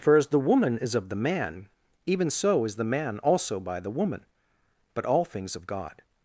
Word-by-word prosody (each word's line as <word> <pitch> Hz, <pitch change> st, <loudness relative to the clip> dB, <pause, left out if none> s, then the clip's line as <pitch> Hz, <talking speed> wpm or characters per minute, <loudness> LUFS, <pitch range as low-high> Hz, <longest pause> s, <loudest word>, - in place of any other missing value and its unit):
For 150 Hz, 0 st, +8 dB
as 145 Hz, -2 st, +4 dB
the 145 Hz, 0 st, +4 dB
woman 145 Hz, -, +3 dB
is 125 Hz, -1 st, -3 dB
of 100 Hz, -6 st, -1 dB
the 100 Hz, -, -6 dB
man, 105 Hz, -, -3 dB, 0.4 s
even 180 Hz, -3 st, +1 dB
so 200 Hz, -, +3 dB
is 110 Hz, -, -4 dB
the 115 Hz, -, -3 dB
man 115 Hz, -2 st, -2 dB
also 180 Hz, -, +2 dB
by 90 Hz, -1 st, -6 dB
the -, -, -7 dB
woman; -, -, -3 dB, 0.7 s
but -, -, -4 dB
all 175 Hz, -, +3 dB
things 95 Hz, -, -8 dB
of 85 Hz, -, -13 dB
God." 95 Hz, -6 st, -8 dB
125 Hz, 210 wpm, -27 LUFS, 100-160 Hz, 0.7 s, For